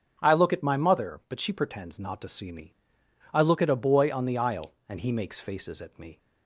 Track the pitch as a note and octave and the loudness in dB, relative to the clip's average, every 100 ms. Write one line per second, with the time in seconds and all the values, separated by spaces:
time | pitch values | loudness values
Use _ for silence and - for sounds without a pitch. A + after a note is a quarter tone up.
0 | _ _ D3+ D#3+ F3 - C#3+ C#3 E3 F3 | _ _ 4 6 4 2 0 0 2 2
1 | F#2+ D#2 _ A#2+ - G3 C#3+ G#2 F2 - | 0 -12 _ -8 -6 -4 -4 -4 -12 -12
2 | F#2+ G2 F#2 - F#2 E2 D#2 _ _ _ | -10 -10 -6 -6 -8 -12 -16 _ _ _
3 | _ _ _ D3+ D#3 E3+ D#3+ B2+ C3+ C#3 | _ _ _ 2 4 4 2 2 4 4
4 | D3 C3+ B2+ A#2+ A#2+ F#2+ D2+ _ - F#2+ | 4 0 -2 0 -2 -2 -10 _ -14 -6
5 | A#2 A#2 F#2+ - - G2 - E2 E2+ - | -4 -4 -6 -8 -8 -6 -6 -8 -12 -16
6 | E2 D#2 _ _ | -20 -20 _ _